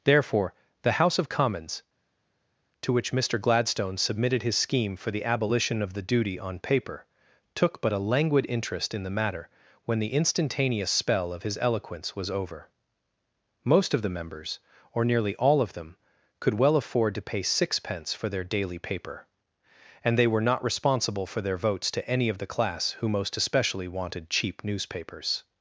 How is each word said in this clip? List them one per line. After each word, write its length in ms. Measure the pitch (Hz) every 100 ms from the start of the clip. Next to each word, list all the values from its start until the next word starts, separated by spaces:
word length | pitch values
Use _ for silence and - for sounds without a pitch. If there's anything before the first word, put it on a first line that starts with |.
Therefore 500 | - 147 - 107 92 _ _ _
the 120 | 120
House 260 | - 175 -
of 100 | 156
Commons, 540 | - 131 92 82 - _ _ _ _ _ _ _ _ _ _
to 100 | -
which 220 | 123 -
Mister 240 | 127 123 110
Gladstone 600 | 120 117 117 - 98 95
submitted 440 | - 104 123 127
his 160 | 120 104
scheme 380 | - 131 107 95
for 160 | -
the 120 | 104
abolition 580 | 117 117 107 117 - 110
of 120 | 101
the 80 | 95
duty 380 | 95 120 107 92
on 180 | 95 90
paper, 480 | - 139 - 76 - _ _ _ _
took 260 | - 175 -
but 120 | 113
a 80 | 98
languid 460 | 101 127 160 143 127
interest 460 | 120 110 90 -
in 100 | 107
the 60 | 92
matter 380 | 101 107 87 - _ _ _ -
when 140 | 113
the 140 | 107
instantaneous 760 | 135 165 - 147 - 135 113 95
spell 420 | - - 104 87
of 120 | 87
his 140 | 107 104
eloquence 580 | 123 110 - 82 - -
was 140 | 92
over. 380 | 98 92 78 - _ _ _ _ _ _ _ _ _
Most 300 | 120 165 185
of 80 | 127
the 80 | 104
members, 480 | 87 82 78 78 - _ - _
or 120 | 117
nearly 320 | 120 120 104 98
all 260 | 127 151
of 120 | 110
them, 220 | 90 80 - _ _ _ _
could 180 | - 107
well 180 | 139 156
afford 380 | - - 110
to 80 | 101
pay 220 | - 104
sixpence 680 | 92 - 175 - - 90 78
for 140 | - 107
their 160 | 95
daily 360 | 90 104 95 87
paper, 480 | - 92 78 73 - _ _ _ _ - - -
and 140 | 123 117
they 100 | 120
were 140 | 110
not 220 | 113 127
responsible 640 | 120 - 143 131 - 101 92
for 140 | 113
their 160 | 98 90
votes 340 | 107 98 -
to 160 | - -
any 180 | 127 117
of 100 | 98
the 80 | 98
class 440 | - 107 82 -
who 160 | - 113
most 300 | 104 98 -
especially 500 | - 135 - 98 90
wanted 420 | 92 87 90 80
cheap 340 | - 98 -
newspapers. 800 | 104 101 - 90 82 85 - - _ _